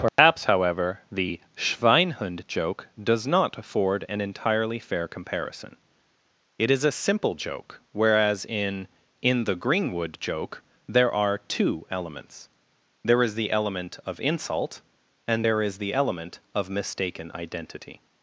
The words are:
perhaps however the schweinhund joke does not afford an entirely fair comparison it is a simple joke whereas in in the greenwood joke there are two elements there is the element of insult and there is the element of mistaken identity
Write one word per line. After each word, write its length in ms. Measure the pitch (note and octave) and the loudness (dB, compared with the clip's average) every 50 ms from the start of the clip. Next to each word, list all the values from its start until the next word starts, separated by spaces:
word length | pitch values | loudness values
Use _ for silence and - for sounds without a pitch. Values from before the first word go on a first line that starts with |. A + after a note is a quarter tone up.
perhaps 440 | - A2+ _ - D3+ E3 D#3+ - - | 0 2 _ 8 8 8 6 4 2
however 560 | - G2+ F#2 F#2 F2 E2+ F2+ F2 F2+ F#2+ - _ _ | 4 4 4 4 2 2 0 0 -2 -2 -6 _ _
the 280 | - F#2+ F#2 F2+ E2+ - _ _ _ | -4 -2 -2 -2 -4 -8 _ _ _
schweinhund 920 | - - - - - A#2+ A#2 A#2+ D3+ F#3 F3+ C#3 - A2 F#2 F2+ F2 - | -6 -6 -4 -4 2 4 6 6 6 4 2 -2 -6 -6 -6 -6 -8 -8
joke 400 | - - F#2+ E2 E2+ - - - _ _ - | -4 -2 -2 -2 -2 -2 -6 -10 _ _ -4
does 260 | G#2 A2 A#2 A2+ A2 | 2 2 2 2 2
not 320 | C3+ E3 F#3+ E3+ - - - | 2 2 2 2 2 -4 -10
afford 440 | G#2+ - - A2 G2 F#2+ G2 G2+ - - | -14 -4 -2 0 2 2 0 -2 -4 -6
an 100 | G#2 G#2 | -4 -4
entirely 600 | G2+ G2 G2 - - A2+ A2 A2 A2+ A2 A#2 A#2 | -4 -4 -6 -2 0 0 2 2 0 -2 -4 -8
fair 280 | - - G2 F2 E2+ | -6 -4 -4 -4 -4
comparison 680 | E2 - F#2 F2+ - - F2 D#2 - - - - - - _ _ _ _ _ _ _ _ _ _ _ _ _ _ _ _ | -4 -8 -12 -8 -6 -6 -6 -6 -6 -10 -14 -16 -16 -18 _ _ _ _ _ _ _ _ _ _ _ _ _ _ _ _
it 140 | - A2 A#2 | -2 2 2
is 120 | C3+ B2+ C#3 | 2 4 2
a 80 | D3+ | 0
simple 440 | - - - - G#3 G#3+ - A#2 F2 | 0 0 0 0 0 2 0 -2 -2
joke 460 | D2+ - E2 C#2+ C2 - - - - _ _ | -2 -6 -8 -8 -8 -10 -16 -20 -20 _ _
whereas 520 | - G#2 A2 A2 G#2+ G#2+ G#2+ G#2 G#2+ G2 G#2 | 0 2 4 6 6 6 4 4 2 -2 -4
in 400 | - A2+ G#2 G2+ G2 G2 F#2+ F#2+ - _ _ _ _ _ _ | -6 -4 -2 -2 -2 -2 -6 -8 -12 _ _ _ _ _ _
in 200 | - B2+ B2+ B2 | 0 2 2 2
the 140 | A2+ G#2 F#2+ | 2 0 -2
greenwood 600 | F2 - A#2+ D#3+ G3+ F#3+ B2+ F#2 E2+ E2+ D#2+ D#2 - | 0 0 0 0 0 0 -2 -2 -2 -4 -4 -6 -8
joke 420 | - - E2 D#2 E2+ - - - _ _ _ _ _ | -6 -4 -4 -4 -4 -6 -10 -18 _ _ _ _ _
there 260 | - G#2+ B2 B2+ - | 2 4 4 4 4
are 260 | - G#2 G#2 G2+ G2+ G2+ | 2 2 2 2 0 -2
two 460 | _ _ - - G#2+ F2 E2+ D#2+ - _ | _ _ -2 0 0 0 0 -2 -6 _
elements 580 | F#2+ F#2 F2 E2 D2+ C2+ - _ - - - _ _ _ _ _ _ _ _ _ _ _ | -6 -6 -6 -6 -10 -12 -14 _ -20 -20 -20 _ _ _ _ _ _ _ _ _ _ _
there 220 | - A2 A#2+ B2 B2 | 2 2 4 4 4
is 100 | A2+ G#2 | 0 0
the 160 | A2+ A2 - | -2 -2 0
element 480 | G#2+ G#2+ G#2+ G#2 G2 F#2 F2+ F2 - - _ | 0 0 0 0 -2 -4 -6 -8 -10 -10 _
of 140 | G2 F2 - | -10 -8 -2
insult 600 | G2 C#3 E3+ D#3+ - - E2 E2 B2 - - - _ _ _ _ _ _ _ _ _ | -2 -2 -2 -2 -4 -4 -2 -4 -4 -4 -8 -18 _ _ _ _ _ _ _ _ _
and 180 | - A2+ A2+ | -2 -2 0
there 200 | A2+ A2+ A2 G#2+ | 2 0 2 2
is 160 | G#2+ G#2 F#2+ G2 | 0 -2 -2 -4
the 160 | G#2 G2 G2 | -6 -2 0
element 460 | C3 C#3+ B2 F#2+ E2+ E2+ F2+ - - _ _ _ | 0 0 0 -2 -4 -8 -12 -14 -18 _ _ _
of 140 | G#2+ F#2+ F#2 | -4 -4 -2
mistaken 640 | F#2+ G2+ G2 - - - F#2+ F2+ - - E2 E2 | -4 -4 -4 -6 -4 -4 -4 -4 -4 -10 -12 -12
identity 680 | - - E2+ E2 - E2+ D#2+ - - - - - - _ _ _ _ _ | -10 -10 -10 -8 -8 -10 -10 -10 -14 -14 -14 -14 -18 _ _ _ _ _